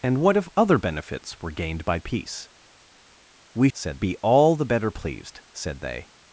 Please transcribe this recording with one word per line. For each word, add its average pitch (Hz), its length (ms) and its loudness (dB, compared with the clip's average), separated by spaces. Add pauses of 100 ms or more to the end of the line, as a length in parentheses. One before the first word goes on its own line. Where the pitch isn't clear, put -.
"And 127 160 2
what 196 180 4
if 202 200 -2
other 196 200 6
benefits - 640 -6
were 85 100 -6
gained 80 340 -6
by 85 140 0
peace?" - 500 -8 (1040)
"We 131 200 4
said 71 280 -8
be 92 240 -2
all 143 320 6
the 147 100 -2
better 110 260 0
pleased," - 500 -10 (120)
said 69 280 -8
they. 62 300 -10 (220)